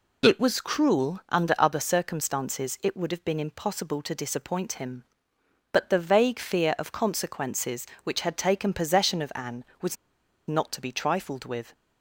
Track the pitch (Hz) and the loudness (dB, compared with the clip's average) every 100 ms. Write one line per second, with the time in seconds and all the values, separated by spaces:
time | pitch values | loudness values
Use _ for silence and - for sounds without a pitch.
0 | _ _ - - 254 - - - 302 165 | _ _ 4 6 2 0 -4 2 4 4
1 | 131 185 _ 175 165 - 156 151 - 175 | 2 -4 _ 0 2 4 4 2 0 0
2 | - 160 - 139 135 - 131 - - - | 0 -4 -2 -2 -4 -4 -6 -4 -4 -2
3 | 165 175 - 156 151 - 208 - 170 147 | -4 -2 -2 -2 -4 -4 -6 -4 -4 -6
4 | - 160 147 143 - 180 190 - 131 127 | -4 -6 -4 -6 -4 -6 -4 -6 -8 -8
5 | _ _ _ _ _ _ _ - - 185 | _ _ _ _ _ _ _ 0 4 0
6 | 165 202 247 233 - 180 160 - 156 - | 6 6 6 0 -2 0 2 0 -6 -2
7 | 220 - 160 - 135 110 - 120 - - | 0 0 -6 -6 -6 -4 -4 -6 -10 -10
8 | - - 170 160 185 196 208 180 156 185 | -6 -2 -2 0 0 2 0 -2 2 4
9 | 190 175 143 - 123 120 - _ 175 - | 4 0 -4 -6 -8 -10 -12 _ -6 -6
10 | _ _ _ _ - 156 - - 127 - | _ _ _ _ -2 0 0 -6 -6 -2
11 | 147 180 - 135 127 120 117 _ _ _ | 0 0 -2 -8 -6 -8 -8 _ _ _